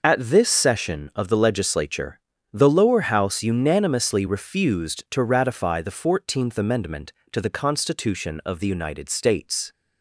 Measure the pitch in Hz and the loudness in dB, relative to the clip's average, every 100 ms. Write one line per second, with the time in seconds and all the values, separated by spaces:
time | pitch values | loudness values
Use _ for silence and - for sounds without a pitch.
0 | 151 151 117 180 240 - 143 110 - 78 | 2 2 4 4 4 2 2 0 -4 -8
1 | 73 - 95 110 110 98 95 - 73 - | -6 -6 0 4 4 2 0 -2 -2 -6
2 | 71 - _ _ _ 104 143 160 220 240 | -8 -10 _ _ _ 4 6 6 4 4
3 | 113 107 98 - 110 120 139 190 196 123 | 2 2 2 0 0 2 2 2 2 0
4 | - 104 95 98 - 196 175 92 80 - | 0 0 0 -4 -4 -2 0 0 -2 -8
5 | - - 117 123 127 - 90 85 85 - | -6 -4 2 2 2 -2 -2 -2 -4 -4
6 | 160 185 - 135 123 - 104 123 82 76 | -2 -2 -2 -4 -2 -2 -2 -2 -4 -10
7 | 71 _ _ - 101 - 143 147 - 160 | -12 _ _ -4 -4 -2 -2 -2 -4 -2
8 | 117 92 85 78 - 87 98 90 78 73 | -2 -2 -6 -6 -6 -4 -2 -2 -4 -8
9 | 71 - 120 98 - - - _ _ _ | -8 -2 0 0 -4 -8 -8 _ _ _